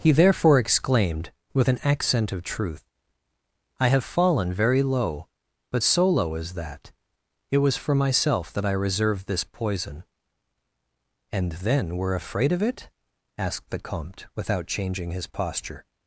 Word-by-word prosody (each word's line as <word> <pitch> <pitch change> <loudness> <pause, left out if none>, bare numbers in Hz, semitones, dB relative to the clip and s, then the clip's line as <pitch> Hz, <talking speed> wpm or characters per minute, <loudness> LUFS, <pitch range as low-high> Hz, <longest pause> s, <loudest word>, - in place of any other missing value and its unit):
He 160 - +6
therefore 160 -1 +7
exclaimed, 105 -9 +2 0.2
with 130 -2 +3
an 125 -1 +3
accent 125 -7 +2
of 90 -3 -5
truth: 90 -4 -5 1.0
"I 125 - +5
have 135 -1 +3
fallen 160 - +1
very 125 +7 +3
low, 125 - -2 0.4
but 125 -3 0
so 180 +10 +5
low 85 - +1
as 80 +2 -7
that. 75 -5 -10 0.6
It 140 - +3
was 140 -3 +3
for 145 +3 -1
myself 140 - +2
that 100 - -3
I 100 - +1
reserved 100 +1 0
this 95 -3 -1
poison." 95 -8 -5 1.3
"And 90 -4 -2
then 95 - -1
were 95 +1 -2
afraid 105 - -1
of 180 +2 0
it?" 240 +4 -3 0.5
asked - - -4
the - - -5
comte, 85 +3 -9
without - - -3
changing 95 -3 -3
his 90 +1 -5
posture. - - -6
105 Hz, 150 wpm, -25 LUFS, 90-135 Hz, 1.3 s, therefore